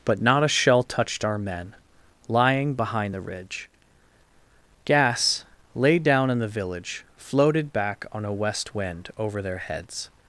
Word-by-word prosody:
But 110 Hz, -4 st, +1 dB
not 130 Hz, +6 st, +5 dB
a -, -, +5 dB
shell 125 Hz, -4 st, +5 dB
touched 120 Hz, -1 st, -3 dB
our 105 Hz, 0 st, -1 dB
men, 95 Hz, -1 st, -8 dB, 0.5 s
lying 135 Hz, +5 st, +3 dB
behind 110 Hz, -5 st, -3 dB
the 95 Hz, -, -8 dB
ridge. 90 Hz, +1 st, -10 dB, 1.2 s
Gas, 140 Hz, -5 st, +4 dB, 0.3 s
laid 155 Hz, +6 st, +4 dB
down 135 Hz, -3 st, +4 dB
in 125 Hz, -1 st, 0 dB
the 115 Hz, -, -2 dB
village, 90 Hz, -5 st, -7 dB, 0.2 s
floated 145 Hz, +2 st, +2 dB
back 105 Hz, -2 st, -3 dB
on 105 Hz, -1 st, -8 dB
a 105 Hz, -, -5 dB
west 105 Hz, +1 st, -4 dB
wind 90 Hz, -4 st, -7 dB
over 105 Hz, -2 st, -5 dB
their 95 Hz, -2 st, -6 dB
heads. 95 Hz, -, -8 dB
110 Hz, 150 wpm, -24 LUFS, 100-130 Hz, 1.2 s, not